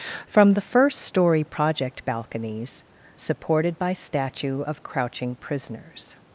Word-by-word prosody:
From 205 -1 +8
the 205 - +1
first 260 +6 +4
story 170 -4 +3
project 150 -4 -2
balconies, 115 +1 -6 0.3
supported 160 +1 0
by 180 0 0
statue 140 -4 -3
of 150 -1 -6
crouching 125 -1 -4
prisoners. 130 -5 -8
150 Hz, 115 wpm, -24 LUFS, 125-175 Hz, 0.3 s, From